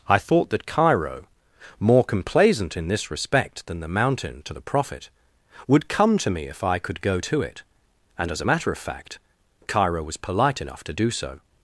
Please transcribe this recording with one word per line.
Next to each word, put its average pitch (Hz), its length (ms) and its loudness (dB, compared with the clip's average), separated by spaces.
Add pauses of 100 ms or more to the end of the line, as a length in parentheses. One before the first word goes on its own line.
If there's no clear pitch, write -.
I 202 100 6
thought - 320 2
that - 160 -4
Cairo, 87 600 0 (520)
more 120 240 6
complaisant 117 720 2
in 82 120 -6
this 104 240 -4
respect - 560 -2
than 85 120 -8
the 80 80 -8
mountain 90 580 -2
to - 80 -12
the 69 80 -12
prophet, - 480 -6 (580)
would 151 200 6
come 220 320 4
to - 100 0
me 82 180 -2
if - 160 -8
I 90 160 0
could - 220 -8
go 95 180 0
to 143 220 -2
it, - 220 -8 (540)
and 87 140 -4
as 78 100 -6
a 78 40 -6
matter 131 280 0
of 80 80 -6
fact, - 400 -12 (480)
Cairo 87 360 0
was 76 140 -10
polite 120 440 0
enough 67 240 -12
to - 80 -8
do 110 180 0
so. 69 280 -8 (240)